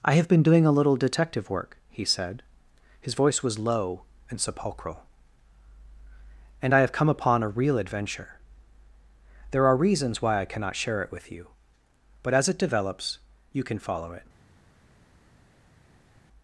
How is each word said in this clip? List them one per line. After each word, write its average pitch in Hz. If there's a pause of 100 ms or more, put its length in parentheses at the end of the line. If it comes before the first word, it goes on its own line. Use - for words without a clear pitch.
"I 139
have 165
been 170
doing 160
a 156
little 143
detective 127
work," - (120)
he -
said. 98 (580)
His 123
voice 139
was 110
low 107 (260)
and 110
sepulchral. - (1600)
"And 131
I 135
have 131
come 151
upon 120
a 107
real 127
adventure. 101 (1120)
There 135
are 131
reasons 143
why 110
I 95
cannot 101
share 107
it -
with -
you, 87 (760)
but 127
as 135
it 185
develops 107 (320)
you 135
can 113
follow 85
it. - (2250)